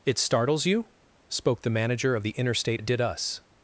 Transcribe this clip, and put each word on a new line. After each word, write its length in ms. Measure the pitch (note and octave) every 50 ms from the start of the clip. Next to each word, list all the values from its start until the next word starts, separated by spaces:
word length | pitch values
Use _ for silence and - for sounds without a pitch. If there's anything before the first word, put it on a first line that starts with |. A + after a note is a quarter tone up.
| _
"It 120 | C#3 A#2
startles 480 | - - - - A#2 A#2+ C3+ D3+ D#3 -
you?" 220 | F3 G3 A3+ A3+ - _ _ _ _ _ _ _ _
spoke 320 | - - - C#3 B2 -
the 80 | - A#2+
manager 460 | A2 A2 A2+ A#2 B2 A2+ - C3+ B2+
of 100 | A2 G2+
the 80 | A2
Interstate 500 | - - B2+ B2 A2+ - - A#2+ A2+
It 100 | A2+ A2
did 140 | A2 B2 A#2+
us." 400 | B2 G#2+ E2+ - - - - - _ _ _ _